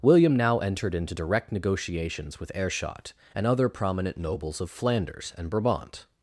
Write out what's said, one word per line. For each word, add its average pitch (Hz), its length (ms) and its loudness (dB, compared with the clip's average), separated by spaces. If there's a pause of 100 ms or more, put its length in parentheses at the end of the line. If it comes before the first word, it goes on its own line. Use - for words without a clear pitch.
William 160 320 8
now 117 220 4
entered 98 380 -2
into 85 180 -2
direct 87 400 -2
negotiations 85 880 -4
with - 160 -12
Aerschot - 580 -6 (220)
and 104 100 -2
other 123 240 2
prominent 95 480 -2
nobles 78 440 -6
of 87 100 -6
Flanders 117 680 -4
and 85 140 -8
Brabant. 104 560 -2 (160)